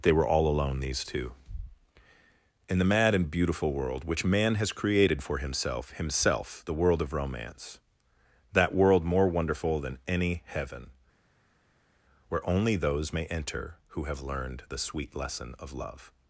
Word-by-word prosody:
They - - +7
were 80 0 +4
all 80 0 +4
alone 70 -3 0
these 65 0 -3
two 60 0 -6 1.3
in 95 - +1
the 90 - +4
mad 110 +3 +5
and 90 -5 +2
beautiful 85 -2 0
world, 65 -1 -4
which 85 -1 -1
man 105 +4 +3
has 105 -2 +1
created 100 -8 +3
for 75 - -3
himself 65 -3 -3
himself 75 -4 +1
the - - -4
world 85 +1 +3
of 70 - -8
romance 70 -4 -7 0.7
that - - +5
world 95 -2 +6
more 95 +3 +4
wonderful 80 -2 -1
than 65 -2 -8
any 90 -1 -1
heaven, - - -8 1.4
where - - -3
only 100 +5 +2
those 75 -1 -1
may 80 0 -2
enter 80 -2 -6
who 80 - -7
have 70 -1 -6
learned 65 -2 -7
the - - -8
sweet - - -3
lesson - - -6
of - - -13
love. - - -11
80 Hz, 160 wpm, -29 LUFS, 70-90 Hz, 1.4 s, They